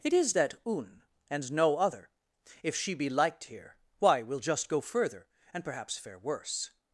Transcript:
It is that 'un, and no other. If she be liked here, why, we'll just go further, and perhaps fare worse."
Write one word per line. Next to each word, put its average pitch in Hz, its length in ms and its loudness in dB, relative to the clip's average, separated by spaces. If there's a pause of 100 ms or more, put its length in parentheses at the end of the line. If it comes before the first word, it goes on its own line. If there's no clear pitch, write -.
It 302 100 2
is 349 200 4
that 151 220 2 (120)
'un, 170 360 -6 (280)
and 139 220 -4
no 156 260 4
other. 156 320 -2 (540)
If 156 120 -2
she - 180 -4
be 139 160 -2
liked 147 360 0
here, 107 320 -18 (220)
why, 156 220 6
we'll 127 180 -6
just 147 300 -2
go 151 100 2
further, 131 480 -4 (240)
and 175 120 -10
perhaps 127 340 -8
fare 98 200 -16
worse." - 540 -8 (220)